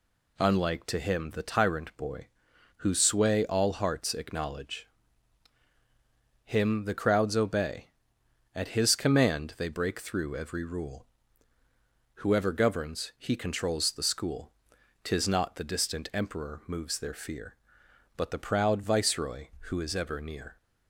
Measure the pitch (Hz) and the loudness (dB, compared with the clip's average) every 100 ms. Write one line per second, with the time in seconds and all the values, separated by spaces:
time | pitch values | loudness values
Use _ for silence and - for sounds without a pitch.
0 | _ _ _ _ 98 98 87 82 - 87 | _ _ _ _ 4 4 2 -2 -4 -4
1 | 98 90 80 78 - - 107 80 80 - | 0 -2 -2 -8 -2 2 2 2 -8 -8
2 | 71 65 - _ _ _ _ _ 101 87 | -8 -8 -14 _ _ _ _ _ 0 4
3 | - 101 110 107 107 95 101 95 98 76 | 2 4 4 4 2 2 2 2 -2 -2
4 | - - - 82 73 71 67 - - _ | -4 -6 -6 -4 -4 -6 -10 -14 -14 _
5 | _ _ _ _ _ _ _ _ _ _ | _ _ _ _ _ _ _ _ _ _
6 | _ _ _ _ - 110 104 107 101 98 | _ _ _ _ 0 2 4 2 -2 0
7 | 117 104 107 110 104 104 87 - - _ | 4 4 4 2 2 0 0 -4 -16 _
8 | _ _ _ _ _ - 95 113 117 - | _ _ _ _ _ -8 -2 2 2 4
9 | 139 139 123 76 78 - 85 78 87 - | 4 6 6 2 -6 -6 -6 0 -2 -2
10 | - 95 76 67 80 85 85 87 78 67 | -4 -4 -2 -4 -4 -6 -4 -4 -6 -10
11 | - _ _ _ _ _ _ _ _ _ | -18 _ _ _ _ _ _ _ _ _
12 | _ - 101 104 95 82 117 90 76 80 | _ -4 2 4 4 4 2 2 -6 -8
13 | - _ - 120 90 80 90 80 - - | -10 _ -4 -2 -2 -2 -2 0 0 0
14 | - - 92 67 80 _ _ _ _ _ | -2 -2 -4 -4 -10 _ _ _ _ _
15 | - 90 98 95 - - 76 90 - 80 | -2 0 4 2 2 -4 -6 -2 -2 -4
16 | 80 98 101 82 73 78 - 85 76 - | -6 -4 -4 -4 -8 -10 -6 -6 -4 -6
17 | 76 71 - 73 52 _ _ _ _ _ | -6 -8 -8 -8 -10 _ _ _ _ _
18 | _ - 87 - - 101 104 107 98 110 | _ -4 -4 -4 0 4 4 2 4 4
19 | 104 - 71 64 76 - - 90 80 92 | 4 0 -4 -6 -12 -16 -4 -4 -2 -4
20 | 78 73 78 73 67 - _ _ | -4 -6 -6 -10 -14 -18 _ _